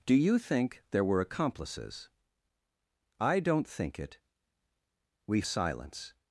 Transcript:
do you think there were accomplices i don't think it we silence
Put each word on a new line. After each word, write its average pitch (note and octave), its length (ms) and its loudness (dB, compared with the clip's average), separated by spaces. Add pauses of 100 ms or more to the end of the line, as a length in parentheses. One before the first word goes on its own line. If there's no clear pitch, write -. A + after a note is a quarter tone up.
do B2+ 100 6
you F#3+ 240 4
think B2+ 500 -2
there G2+ 160 2
were F#2+ 160 2
accomplices - 880 -6 (1080)
i D3+ 200 2
don't D#3+ 280 0
think - 320 -6
it D2+ 180 -8 (1080)
we G#2+ 160 2
silence D2 720 -4 (160)